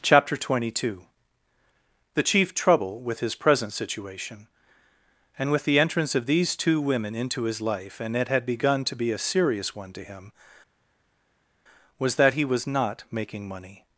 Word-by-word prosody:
CHAPTER 145 0 +6
twenty 115 -5 -2
two 105 -8 -5 1.1
The - - +3
chief 190 -3 +3
trouble 135 - +3
with 120 -2 -5
his 115 -2 -3
present 130 -8 +3
situation, 105 +2 -8 0.9
and 135 +2 -2
with 150 -1 +1
the 145 -1 +5
entrance 155 -2 +2
of 130 -3 0
these 165 +6 +2
two 160 -2 +1
women 125 -7 -2
into 125 +2 -3
his 115 -1 -3
life, 100 -3 -5
and 115 +1 -5
it 125 0 0
had 130 -1 +1
begun 135 +3 0
to - - -1
be 120 -1 -2
a 110 - -4
serious 170 - 0
one 95 -2 -13
to - - -12
him, 100 0 -16 1.7
was 130 -2 -1
that 135 -2 +6
he 150 +2 0
was 125 -3 -1
not 130 -6 -2
making 105 -2 -7
money. 95 0 -14
120 Hz, 165 wpm, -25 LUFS, 105-140 Hz, 1.7 s, CHAPTER